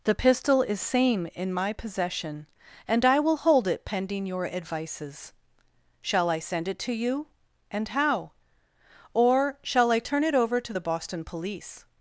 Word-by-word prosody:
The 215 - +3
pistol 255 +2 +4
is 205 -5 -2
same 245 -9 +2
in 185 +1 -4
my 190 +4 -1
possession, 175 -8 -5 0.4
and 230 +3 +2
I 260 +3 +7
will 320 +1 +3
hold 285 - +4
it - - -1
pending 195 0 -4
your 185 -1 -3
advices. 160 -4 -8 0.7
Shall 180 -4 +1
I 160 -1 0
send 170 +2 -4
it 190 - -6
to 245 - -3
you, 255 +6 -2 0.4
and 215 +1 -4
how? 290 +2 +1 0.8
Or 260 +4 +4
shall 240 -3 +3
I 230 - +4
turn 285 +5 -1
it 320 -2 +1
over 245 -1 +3
to 230 - -10
the 185 - -3
Boston 165 0 -4
police? 175 +3 -9
210 Hz, 165 wpm, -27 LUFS, 180-255 Hz, 0.8 s, I